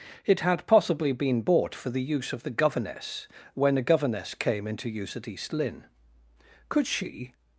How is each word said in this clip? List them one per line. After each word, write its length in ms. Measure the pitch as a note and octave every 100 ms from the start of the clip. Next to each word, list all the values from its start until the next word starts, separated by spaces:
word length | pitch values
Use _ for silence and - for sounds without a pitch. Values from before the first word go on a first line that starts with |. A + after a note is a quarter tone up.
| - -
It 140 | - F#3
had 260 | F3+ F3
possibly 460 | - A3 - D3+ D3
been 320 | B2+ C#3 A#2+
bought 320 | G#2+ E3+ F2
for 160 | - C3
the 100 | B2+
use 320 | C3 D3 -
of 100 | A#2+
the 80 | C#3+
governess, 760 | A#2 D#3 C#3 F#2 - - - - - -
when 240 | - C#3 C3+
a 60 |
governess 520 | B2 D#3+ C#3+ G#2+ -
came 320 | - - G#2+ G#2
into 220 | G#2+ A#2+
use 260 | G#2+ G2
at 140 | - G#2
East 240 | F#2 -
Lynne. 360 | D3+ C3 D2+ - _ _ _ _ _ _ - _
Could 160 | D4+ -
she 480 | - F#3 G#2+ B2 _ _